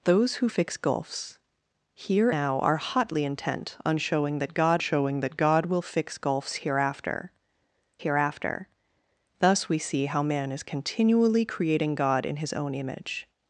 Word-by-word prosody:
Those 210 +8 +4
who 245 -2 +1
fix 180 -5 -1
gulfs - - -3 0.5
here 210 +5 +2
now 140 - +1
are 150 +2 +3
hotly 160 - 0
intent 140 0 -5
on 160 0 +2
showing 150 -2 0
that 140 +3 -4
God 165 +1 +3
showing 140 -4 0
that 135 +4 -3
God 160 +2 +4
will 180 0 0
fix 160 -2 -4
gulfs 135 -1 -2
hereafter 140 -2 -2 0.7
hereafter; 145 0 -1 0.7
thus 190 +2 +5
we 160 - +2
see 145 -2 -2
how 145 0 0
man 140 -2 -1
is 135 - -7
continually 225 +9 +3
creating 155 -6 0
God 135 -2 +2
in - - -4
his 155 -1 -5
own 145 -2 -3
image. 135 -1 -6
150 Hz, 150 wpm, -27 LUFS, 140-175 Hz, 0.7 s, thus